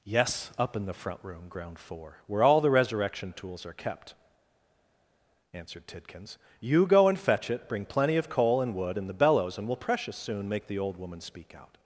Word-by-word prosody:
"Yes, 120 Hz, +4 st, 0 dB
up 120 Hz, 0 st, -2 dB
in 100 Hz, -2 st, -5 dB
the 90 Hz, -, -7 dB
front 95 Hz, 0 st, -10 dB
room, 90 Hz, -2 st, -14 dB
ground 85 Hz, -2 st, -12 dB
four, 80 Hz, -1 st, -16 dB
where 105 Hz, +1 st, -1 dB
all 150 Hz, +2 st, +8 dB
the 150 Hz, -2 st, +2 dB
resurrection 110 Hz, -7 st, 0 dB
tools 90 Hz, -2 st, -13 dB
are -, -, -13 dB
kept," -, -, -10 dB, 1.4 s
answered -, -, -15 dB
Tidkins. -, -, -16 dB, 0.2 s
"You 155 Hz, +11 st, +3 dB
go 195 Hz, 0 st, +8 dB
and 195 Hz, 0 st, +2 dB
fetch 195 Hz, -10 st, 0 dB
it, 120 Hz, -, -6 dB
bring 105 Hz, -4 st, -5 dB
plenty 140 Hz, +7 st, 0 dB
of 160 Hz, -1 st, -1 dB
coal 120 Hz, +1 st, +2 dB
and 120 Hz, -5 st, -4 dB
wood, 95 Hz, +1 st, -5 dB
and 95 Hz, -2 st, -6 dB
the -, -, -8 dB
bellows, 90 Hz, -6 st, +3 dB
and 105 Hz, +1 st, -8 dB
we'll 125 Hz, +1 st, -3 dB
precious 240 Hz, +1 st, -4 dB
soon 100 Hz, -3 st, -7 dB
make 105 Hz, -1 st, -5 dB
the 100 Hz, -1 st, -6 dB
old 100 Hz, -2 st, -5 dB
woman 90 Hz, -2 st, -13 dB
speak -, -, -15 dB
out." -, -, -22 dB
105 Hz, 205 wpm, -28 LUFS, 95-130 Hz, 1.4 s, all